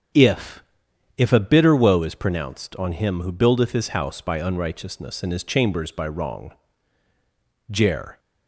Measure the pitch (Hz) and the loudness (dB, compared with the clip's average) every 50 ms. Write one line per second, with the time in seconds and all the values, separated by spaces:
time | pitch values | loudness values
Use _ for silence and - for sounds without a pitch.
0 | _ _ _ 151 131 110 92 - - - - - _ _ _ _ _ _ _ _ | _ _ _ 6 6 6 4 0 -8 -18 -18 -20 _ _ _ _ _ _ _ _
1 | _ _ _ - 123 - 127 113 98 - 151 160 160 160 156 135 117 104 92 87 | _ _ _ 0 2 4 4 2 4 4 4 6 6 6 6 6 6 6 4 4
2 | 82 80 - _ - 101 87 82 73 67 69 - - - - - 92 90 85 80 | 0 -4 -8 _ -4 -4 -2 -2 -6 -8 -10 -14 -18 -16 -10 -6 -6 -6 -4 -4
3 | 107 104 92 87 87 95 87 92 117 120 127 120 120 - - 120 110 - - 92 | -4 -4 -4 -4 -6 -6 -2 2 4 4 4 4 0 -2 -2 -6 -4 -4 -4 -4
4 | 71 69 - - _ 90 82 78 80 92 92 87 87 80 82 - - 92 - _ | -6 -6 -8 -8 _ -6 -6 -4 -4 -4 -4 -4 -4 -6 -6 -8 -12 -14 -14 _
5 | - - - - - 90 87 85 - - - 135 127 107 82 85 80 78 - - | -14 -14 -12 -8 -6 -6 -6 -6 -6 -2 0 0 0 0 -2 -4 -6 -6 -8 -8
6 | 80 78 76 85 85 65 55 50 53 - - _ _ _ _ _ _ _ _ _ | -8 -6 -6 -6 -6 -8 -8 -10 -14 -18 -20 _ _ _ _ _ _ _ _ _
7 | _ _ _ _ _ _ _ _ _ _ _ _ _ - 104 98 110 95 80 62 | _ _ _ _ _ _ _ _ _ _ _ _ _ -8 -2 0 0 0 0 -4
8 | - - - _ _ _ _ _ _ | -8 -14 -20 _ _ _ _ _ _